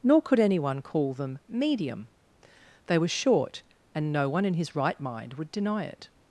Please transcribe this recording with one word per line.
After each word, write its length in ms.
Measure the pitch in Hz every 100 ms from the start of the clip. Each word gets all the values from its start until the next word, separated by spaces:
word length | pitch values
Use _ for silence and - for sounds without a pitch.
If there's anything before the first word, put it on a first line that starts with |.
Nor 180 | 247 311
could 180 | - 247
anyone 420 | 208 180 143 135
call 320 | - 160 139
them 260 | 131 135 131 -
medium. 600 | 233 302 262 143 113 110 _ _ _ - - - - -
They 100 | 170
were 100 | 170
short; 560 | - 269 190 127 - _ _ _
and 180 | 156 151
no 180 | 147 139
one 160 | 165
in 80 | 202
his 200 | 170 160
right 240 | 156 143 -
mind 360 | 139 113 117
would 160 | 127 156
deny 340 | 208 202 214
it. 240 | 160 - - _ _